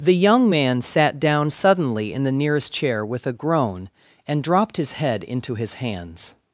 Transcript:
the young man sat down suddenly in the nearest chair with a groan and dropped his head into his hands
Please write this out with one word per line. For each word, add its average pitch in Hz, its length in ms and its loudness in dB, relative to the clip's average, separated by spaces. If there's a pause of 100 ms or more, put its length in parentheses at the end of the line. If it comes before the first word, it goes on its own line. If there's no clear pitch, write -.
the 180 140 4
young 208 340 4
man 135 320 2
sat 147 380 0
down 151 320 2
suddenly 131 600 0
in 131 120 -4
the 135 80 0
nearest 147 420 0
chair 113 320 -2
with 120 220 -6
a 131 60 -4
groan 117 560 -2 (360)
and 147 160 -2
dropped 180 360 0
his 147 160 -4
head 117 320 -2
into 123 300 -6
his 107 180 -6
hands 87 640 -10 (180)